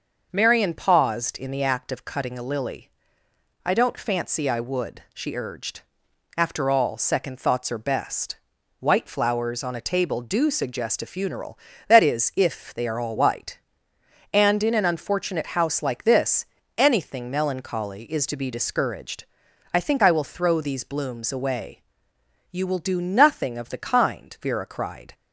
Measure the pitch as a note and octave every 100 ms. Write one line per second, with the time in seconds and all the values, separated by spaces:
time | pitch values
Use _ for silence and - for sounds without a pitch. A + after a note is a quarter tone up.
0 | _ _ _ F#3 A3+ A#3 G3 D3+ - F3
1 | B2+ A2 B2 - C3 C#3 C3+ B2 - B2+
2 | - C#3 B2+ B2 B2 C#3+ A#2+ D2+ - _
3 | _ _ _ _ _ _ - F#3+ B3 -
4 | - F#3 - - C#3 A#2+ A#2+ C3+ G2 -
5 | - - D3 B2 A2 E2+ - - _ _
6 | _ _ _ - E3+ - C3+ C3+ A2+ A2
7 | - C#3 - C3 D3 B2+ - A2+ B2+ C3
8 | - - - - _ _ _ _ C3 G3+
9 | - - A#2+ A#2+ A#2+ A#2+ B2+ B2 - F3+
10 | E3+ A#2+ A#2+ G#3 D4+ - B2+ B2 A2+ -
11 | A2+ F#3 F#3+ A#2 A1+ - - - - A3+
12 | D#3+ A#2+ - - F3+ - - - A#2+ A2+
13 | A#2 A2 C#3 - - - _ _ _ _
14 | _ _ _ G3+ G#3 G#3 A3 A3+ F#3 E3+
15 | - G3+ - F3 - F3 D#3+ - C#3+ B2
16 | A3 A3 - - - _ _ - C#4+ A3+
17 | - B2+ B2 C#3+ D3+ C3 - A2+ G#2 G2
18 | A#2 D#3 C#3 C#3 C3 A#2 - - C3 F#2
19 | B1+ - - _ _ _ _ F3 - C#4
20 | G3 D#3+ C#3+ - F3 E3 D3 C3+ - C#3+
21 | C3+ A#2 A2+ C3 C3+ B2 G2 - _ _
22 | _ _ _ _ _ F3 F#3 F#3 F#3 F3+
23 | F3 G3+ D4 - C3 A#2+ A#2+ B2+ - B3
24 | E3 D#2+ - - C#3 A2+ F#2+ - G2 F2
25 | A1+ - _